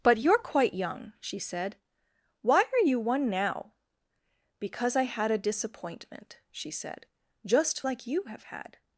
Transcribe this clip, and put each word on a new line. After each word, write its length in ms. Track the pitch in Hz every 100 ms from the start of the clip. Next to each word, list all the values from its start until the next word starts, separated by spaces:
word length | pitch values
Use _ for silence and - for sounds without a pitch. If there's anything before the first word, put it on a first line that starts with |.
"But 140 | 240 226
you're 200 | 277 466
quite 360 | - 285 247
young," 400 | 185 175 - 202 _
she 200 | - 202
said. 380 | - 175 196 - _ _ _ _ _ _
"Why 220 | 214 294
are 220 | 508 508
you 140 | 349 247
one 300 | 220 269 262
now?" 440 | 185 196 - - _ _ _ _ _ _ _ _ _
"Because 360 | 208 - 240
I 80 | 262
had 280 | 254 233 220
a 60 | 220
disappointment," 1000 | 208 - 220 - 170 - - - - - _
she 180 | - 151
said, 360 | - 151 - - _ _ _
"just 400 | 190 247 320 -
like 240 | 262 254 -
you 160 | 320
have 220 | 392 214
had." 340 | - - - - _